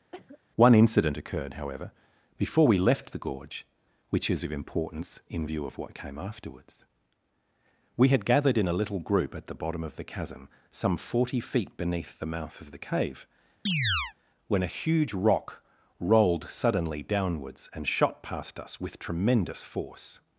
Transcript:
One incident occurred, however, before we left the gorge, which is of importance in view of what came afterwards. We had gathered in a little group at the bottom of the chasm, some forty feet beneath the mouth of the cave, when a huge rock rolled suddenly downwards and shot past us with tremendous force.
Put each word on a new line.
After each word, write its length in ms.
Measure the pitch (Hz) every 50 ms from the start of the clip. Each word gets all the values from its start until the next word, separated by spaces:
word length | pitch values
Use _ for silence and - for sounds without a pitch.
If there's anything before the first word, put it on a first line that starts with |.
| _ _ - - - _ - _ _ _ _
One 180 | - 117 123 120
incident 420 | 107 113 113 - 107 80 78 71
occurred, 380 | 78 - - - 82 69 69 67
however, 360 | 80 76 71 67 69 - - _ _ _ _ _ _ _ _ _
before 300 | _ 104 - - 156 160
we 120 | 127 104 90
left 320 | 92 110 135 - - -
the 80 | - 78
gorge, 480 | - 73 67 67 71 - - - - _ _ _ _ _ _ _ _ _
which 200 | - 90 - -
is 140 | 95 73 85
of 80 | 73
importance 680 | 76 71 73 - - 87 80 82 80 80 - - - - _ _
in 200 | - 85 78
view 180 | 73 78 76 73
of 140 | 67 - -
what 160 | 73 - -
came 240 | - - 73 69 71
afterwards. 680 | 85 104 107 - - 76 65 65 - - - _ _ _ _ _ _ _ _ _ _ _ _ _ _ _ _ _ _ _ _ _ _ _ _
We 120 | - 127 135
had 180 | 135 120 -
gathered 320 | - 120 147 135 143 110 113
in 100 | 95 90
a 100 | 85 92
little 200 | 104 - 101 92
group 360 | 80 - 101 95 73 69 -
at 120 | 82 -
the 80 | - 80
bottom 280 | 76 80 82 80 82
of 140 | 82 78 -
the 80 | - -
chasm, 440 | - - 104 82 - 69 65 67 - _ _ _ _
some 280 | - - - 101 90 87
forty 420 | - - - 120 123 120 - 123
feet 360 | - - - 123 95 - _
beneath 420 | - 90 87 87 85 76 - - _
the 80 | 82
mouth 340 | 80 82 82 80 76 - -
of 100 | 76 73
the 80 | 73 -
cave, 480 | - - 170 165 113 73 65 - - _ _ _ _ _ _ _ _ 196 175 151 127 1077 1077 1077 1077 960 - _ _ _ _ _ _ _
when 140 | 110 95 92
a 140 | 85 -
huge 360 | - - 160 165 160 151 - -
rock 500 | 92 95 110 98 - - - - - _ _ _ _ _ _ _ _
rolled 500 | 90 90 110 110 107 92 87 80 - -
suddenly 500 | - - - 120 101 92 82 80 78 76
downwards 680 | 71 - 101 101 98 92 85 76 67 67 65 - - - -
and 140 | 80 76
shot 340 | - - - 147 - - -
past 380 | - - 95 76 73 - - -
us 220 | - - - -
with 180 | 90 87 - -
tremendous 640 | - - 85 85 95 117 127 113 87 76 76 - -
force. 560 | - - 98 76 67 69 - - - - - _ _ _